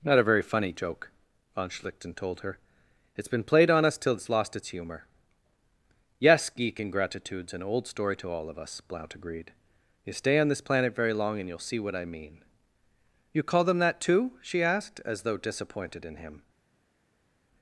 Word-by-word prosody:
"Not 145 -4 +6
a 125 - +8
very 110 -2 +5
funny 100 -5 -1
joke," - - -8 0.4
von - - -5
Schlichten 85 0 -10
told 90 -2 -6
her. - - -8 0.6
"It's - - -7
been 120 -2 -2
played 160 - +7
on 160 -1 +7
us 155 - +2
till 130 - +2
it's 115 - -10
lost 110 -1 0
its 105 - -8
humor." 85 -3 -11 1.1
"Yes, 160 +3 +7
geek 115 -2 -4
ingratitude's 95 -2 -5
an 90 - -9
old 115 +6 -2
story 100 -1 -3
to 90 - -10
all 80 -2 -6
of 80 - -13
us," - - -10
Blount - - -12
agreed. 80 -1 -12 0.5
"You - - -9
stay 140 +3 +3
on 150 -1 +5
this 140 - 0
planet 130 -4 +1
very 115 -1 +2
long 105 0 -2
and 90 -2 -7
you'll 85 - -10
see 115 +6 -5
what 100 -2 -5
I 90 -1 -6
mean." 80 -1 -15 0.9
"You 155 -2 +1
call 175 0 +3
them 185 -1 +3
that, 170 0 +3
too?" 200 +10 +2
she 175 -1 -2
asked, 205 +5 0
as 105 -5 -6
though - - -1
disappointed - - -8
in 80 -2 -13
him. 75 -2 -17
110 Hz, 190 wpm, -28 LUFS, 90-150 Hz, 1.1 s, a